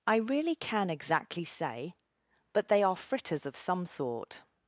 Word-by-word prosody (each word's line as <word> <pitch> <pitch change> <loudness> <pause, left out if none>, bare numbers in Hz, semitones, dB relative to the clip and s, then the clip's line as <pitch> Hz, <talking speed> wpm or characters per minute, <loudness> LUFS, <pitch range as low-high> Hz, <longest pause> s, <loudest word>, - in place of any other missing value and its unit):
I 220 - +7
really 280 +9 +2
can 210 - 0
exactly 160 +2 0
say; 155 +1 -5 0.6
but 210 -1 +3
they 205 -1 +6
are 190 -1 +5
fritters 180 - -3
of 140 - -7
some 180 0 -1
sort." 125 -8 -5
180 Hz, 155 wpm, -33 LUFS, 155-220 Hz, 0.6 s, I